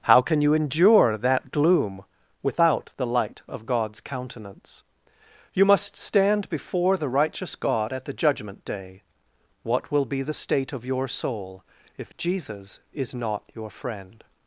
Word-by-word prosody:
How 125 Hz, -, +8 dB
can 150 Hz, +3 st, +1 dB
you 145 Hz, 0 st, +4 dB
endure 155 Hz, -, +5 dB
that 130 Hz, +3 st, 0 dB
gloom 145 Hz, -, +2 dB, 0.4 s
without 165 Hz, -3 st, +2 dB
the 130 Hz, -, -1 dB
light 120 Hz, -2 st, -1 dB
of 110 Hz, -, -10 dB
God's 110 Hz, -3 st, -2 dB
countenance? 125 Hz, -6 st, -10 dB, 0.7 s
you 195 Hz, +1 st, +5 dB
must 200 Hz, 0 st, +3 dB
stand 205 Hz, 0 st, +2 dB
before 180 Hz, +4 st, 0 dB
the 150 Hz, -7 st, -3 dB
righteous 150 Hz, +7 st, 0 dB
God 110 Hz, +2 st, -1 dB
at 130 Hz, 0 st, -6 dB
the 140 Hz, -, -6 dB
judgment 105 Hz, -, -1 dB
day. 95 Hz, -1 st, -8 dB, 0.6 s
What 120 Hz, +4 st, -2 dB
will 145 Hz, -2 st, +2 dB
be 135 Hz, +3 st, -3 dB
the 155 Hz, +3 st, -4 dB
state 135 Hz, -1 st, -1 dB
of 125 Hz, -3 st, -7 dB
your 130 Hz, +1 st, -2 dB
soul 95 Hz, -7 st, -4 dB, 0.3 s
if -, -, -11 dB
Jesus 110 Hz, -, -5 dB
is 135 Hz, -3 st, -4 dB
not 110 Hz, -4 st, -4 dB
your 110 Hz, -2 st, -8 dB
friend? 105 Hz, -2 st, -9 dB
130 Hz, 155 wpm, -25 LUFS, 110-155 Hz, 0.7 s, How